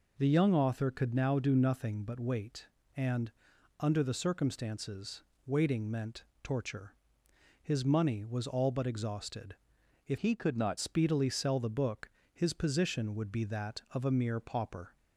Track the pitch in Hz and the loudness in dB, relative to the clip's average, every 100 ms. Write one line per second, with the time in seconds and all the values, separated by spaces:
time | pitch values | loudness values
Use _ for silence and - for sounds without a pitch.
0 | _ - 139 156 202 170 131 127 135 - | _ 0 4 6 6 6 4 2 -2 0
1 | 127 123 131 139 135 131 131 131 113 104 | 0 2 2 2 4 4 4 2 -4 -4
2 | 104 123 120 120 101 - - _ _ - | -6 -6 -4 -4 -6 -14 -20 _ _ -4
3 | 131 123 113 _ _ _ _ - 151 156 | -2 0 -4 _ _ _ _ -2 2 2
4 | 131 120 180 175 139 - 113 107 - 98 | 2 0 -2 0 0 0 -6 -6 -8 -10
5 | 98 - _ _ - 143 160 120 107 113 | -12 -16 _ _ -2 0 2 0 -2 -4
6 | 110 - _ _ - 131 - 98 98 _ | -6 -10 _ _ -4 -4 -4 -12 -16 _
7 | _ _ _ _ _ _ - 143 131 156 | _ _ _ _ _ _ -2 0 4 4
8 | 165 107 110 123 117 127 131 127 127 113 | 4 0 -4 -4 -2 0 0 0 -2 -2
9 | 110 104 - 107 101 - _ _ _ _ | -4 -6 -10 -12 -14 -18 _ _ _ _
10 | - 139 214 226 165 117 107 - - - | -6 0 0 2 0 2 0 -2 -2 0
11 | 160 151 135 - 139 135 117 110 131 104 | 2 4 2 0 0 0 0 0 -2 -4
12 | - _ _ - 175 - 160 143 180 - | -12 _ _ -2 -2 0 0 0 0 0
13 | 107 104 104 113 107 107 104 - _ 135 | -2 -2 -4 -2 -2 -4 -6 -10 _ -4
14 | 135 131 120 113 - 123 107 92 87 _ | 2 2 2 -2 -4 -4 -4 -8 -12 _
15 | _ | _